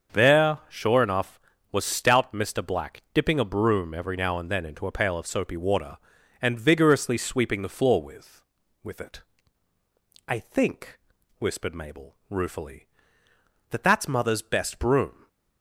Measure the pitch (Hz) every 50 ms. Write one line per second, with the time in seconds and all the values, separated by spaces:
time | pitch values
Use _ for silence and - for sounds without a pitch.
0 | _ _ - 98 117 135 147 156 156 156 156 - - _ - - - 107 117 131
1 | 120 101 95 95 95 - - _ _ _ _ _ _ _ - 98 - - - -
2 | - 120 123 131 127 - - 104 107 - - 110 92 - 92 87 78 73 - -
3 | _ _ _ 156 151 165 160 143 113 95 95 101 110 113 107 98 87 82 80 82
4 | 87 95 92 90 92 92 87 87 85 85 101 95 82 78 73 - 98 92 - -
5 | 107 98 87 85 80 - - 107 90 - 90 85 85 98 101 90 76 71 - _
6 | _ _ _ _ _ _ _ _ - 123 120 113 110 151 165 160 160 156 143 135
7 | - - 123 117 - - - 131 117 - 110 98 98 92 - - 131 131 113 87
8 | 73 69 - - - - - _ _ _ _ _ _ _ _ _ - 98 92 -
9 | - - - - _ _ _ _ _ _ _ _ _ _ _ _ _ _ _ _
10 | _ _ _ _ _ - 123 113 - _ - 269 262 175 - _ - - - _
11 | _ _ _ _ _ _ _ _ 117 95 - - - 95 82 87 78 73 76 71
12 | 67 - _ _ _ _ 101 95 90 82 - - 78 69 69 73 _ _ _ _
13 | _ _ _ _ _ _ _ _ _ _ _ _ _ _ - 113 - 180 208 -
14 | - - 135 123 113 113 110 104 - _ - 101 87 - - - - 117 139 139
15 | 104 - - _ _ _ _ _ _ _ _ _